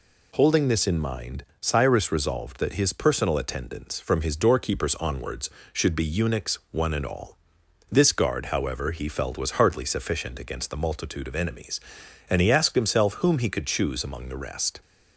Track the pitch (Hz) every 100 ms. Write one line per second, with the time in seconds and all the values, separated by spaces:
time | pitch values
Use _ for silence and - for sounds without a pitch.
0 | _ _ _ - 151 156 139 110 - 85
1 | 73 62 58 67 - _ - 117 131 120
2 | - 80 73 60 57 - 82 98 98 -
3 | 156 143 95 76 67 67 60 52 62 -
4 | - 87 80 71 113 123 - - 73 -
5 | 80 69 55 58 - - - - 95 80
6 | 80 85 113 110 - - _ 78 80 76
7 | 65 50 - - _ _ _ _ _ 120
8 | 143 - 71 62 - 71 67 64 71 82
9 | 73 - 65 65 67 - 107 64 65 73
10 | - 82 - 64 - 64 - 73 82 76
11 | 73 71 67 73 87 - - - - -
12 | - - - 92 95 139 156 131 110 113
13 | 104 - 180 151 120 - 73 - 82 64
14 | 69 64 62 67 65 50 - - _ _
15 | _